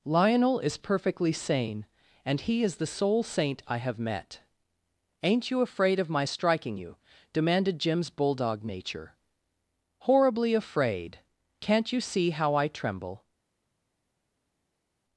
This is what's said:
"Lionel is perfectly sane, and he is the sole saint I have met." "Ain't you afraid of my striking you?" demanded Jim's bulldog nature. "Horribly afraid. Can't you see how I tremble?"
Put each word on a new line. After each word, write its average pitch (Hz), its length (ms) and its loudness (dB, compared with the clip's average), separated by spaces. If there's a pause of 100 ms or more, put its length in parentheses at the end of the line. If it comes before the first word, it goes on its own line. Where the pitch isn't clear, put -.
"Lionel 233 580 4
is - 180 -2
perfectly 185 520 0
sane, 113 540 -2 (400)
and 139 160 -2
he 233 220 0
is 190 140 -2
the 160 100 -2
sole 208 340 0
saint 147 460 -2
I 120 100 -2
have 117 220 -4
met." 113 400 -6 (840)
"Ain't 220 300 0
you 254 100 0
afraid 190 380 2
of 170 100 -2
my 143 160 2
striking 147 540 0
you?" 85 180 -12 (380)
demanded 170 460 2
Jim's 165 300 0
bulldog 127 540 -2
nature. 92 520 -10 (880)
"Horribly 240 500 4
afraid. 117 680 -2 (400)
Can't 220 320 0
you 247 80 -2
see 175 300 0
how 151 260 0
I 147 140 2
tremble?" 95 560 -8 (1900)